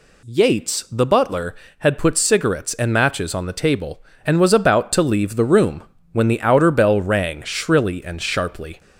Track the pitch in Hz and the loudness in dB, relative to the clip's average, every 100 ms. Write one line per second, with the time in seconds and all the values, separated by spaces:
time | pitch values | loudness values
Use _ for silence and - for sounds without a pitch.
0 | _ _ 120 123 240 113 - - - 113 | _ _ -6 0 2 2 -4 -10 -8 -4
1 | 127 214 269 90 85 - - _ 151 139 | 2 2 0 -4 -6 -10 -20 _ -2 2
2 | 165 - - 214 113 82 - - 117 113 | 0 0 0 2 0 -4 -6 -4 0 2
3 | 135 - 85 95 90 - 160 127 78 - | 0 -2 -6 -6 -8 -2 -2 -2 -6 -14
4 | - _ - 165 180 214 165 107 - - | -20 _ -2 2 4 4 4 2 2 0
5 | 151 107 101 113 117 196 120 73 - _ | 2 0 0 -2 2 4 2 -4 -18 _
6 | _ 113 113 113 113 131 165 131 107 104 | _ 0 0 0 2 4 4 4 2 2
7 | 92 104 87 76 - - - 160 107 90 | 0 -2 -2 -8 -10 -10 0 2 2 -6
8 | - 85 - - 90 - 78 85 _ | -10 -10 -6 -4 -6 -8 -16 -16 _